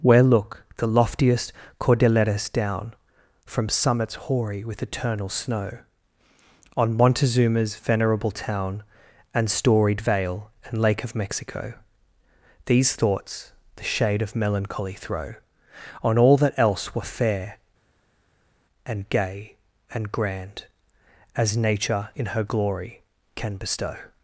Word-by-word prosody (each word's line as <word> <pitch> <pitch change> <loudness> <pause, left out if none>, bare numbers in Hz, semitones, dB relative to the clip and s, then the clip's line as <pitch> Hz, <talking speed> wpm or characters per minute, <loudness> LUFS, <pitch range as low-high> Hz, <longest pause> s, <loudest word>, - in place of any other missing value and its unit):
"Where 125 0 +9
look 115 -4 +3
the 115 - -1
loftiest 120 +2 +3 0.3
Cordilleras 115 -4 +4
down 105 0 -3 0.5
From 110 -3 -3
summits 115 -6 +1
hoary 110 -6 -3
with 110 -2 -9
eternal 110 -6 -4
snow 110 -1 -4 1.0
On 115 -1 +1
Montezuma's 120 -3 +4
venerable 110 -1 +1
town 100 0 -5 0.5
And 115 -2 +1
storied 105 -2 +4
vale, 100 0 -1 0.2
and 115 -2 -4
Lake 110 -1 +2
of 115 -2 -7
Mexico, 105 -3 -6 0.9
These 125 +1 +4
thoughts 100 -4 -2 0.2
the - - -17
shade 105 +1 +1
of 110 +1 -8
melancholy 100 -2 -2
throw 100 - -7 0.7
On 115 0 +2
all 125 +4 +9
that 145 -1 +2
else 105 -5 +1
were - - -2
fair, 100 -4 -3 1.3
and 100 -2 -7
gay, 100 +2 -3 0.4
and 110 -3 -5
grand 100 -2 -5 0.7
As 115 -1 +1
nature 110 -1 0
in 130 -6 -4
her 110 +2 -2
glory 100 -4 -4 0.3
can 105 -3 -6
bestow. - - -4
110 Hz, 115 wpm, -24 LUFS, 100-115 Hz, 1.3 s, Where